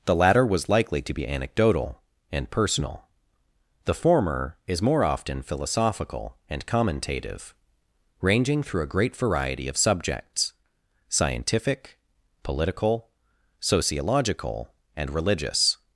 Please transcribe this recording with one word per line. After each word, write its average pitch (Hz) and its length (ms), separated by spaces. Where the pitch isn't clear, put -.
The 92 100
latter 95 300
was 95 240
likely 104 340
to - 100
be 71 140
anecdotal 71 720
and 69 180
personal; - 580
the 90 80
former 82 640
is 90 140
more 135 220
often 69 380
philosophical 73 960
and 73 160
commentative, 71 880
ranging 131 420
through 85 200
a 71 40
great 95 280
variety 65 520
of - 100
subjects - 760
scientific, - 920
political, 95 680
sociological, 78 1080
and 69 180
religious. 80 640